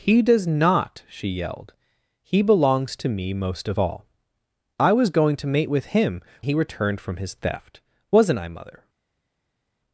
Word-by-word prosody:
"He 225 +4 +5
does 230 -5 +4
not!" 165 +3 +1
she 100 - -9
yelled. 90 -2 -8 0.5
"He 190 +3 +1
belongs 140 - +3
to - - -5
me 95 -5 -4
most 95 -3 -6
of - - -3
all. - - -2 0.7
I 195 - +5
was 240 -2 +3
going 155 -3 +3
to 145 - -9
mate 145 +2 0
with 140 -2 -1
him 205 - 0 0.2
he 145 - -2
returned 105 -10 -2
from 95 - -8
his 95 0 -9
Theft, - - -7 0.3
wasn't 215 +1 +5
I, 85 0 -9
Mother?" 85 - -17
145 Hz, 165 wpm, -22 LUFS, -, 0.7 s, He